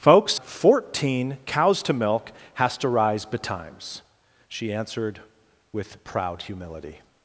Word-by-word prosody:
"Folks - - +8
fourteen 135 -1 +2
cows 195 +7 +3
to - - +1
milk 110 -2 -1 0.2
has 125 -1 +1
to 135 - 0
rise 110 -3 +2
betimes," 110 +2 -8 0.5
she 115 -2 -6
answered 110 -1 -5 0.5
with 105 0 -9
proud 90 -1 -5
humility. 90 -5 -13
110 Hz, 115 wpm, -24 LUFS, 105-125 Hz, 0.5 s, Folks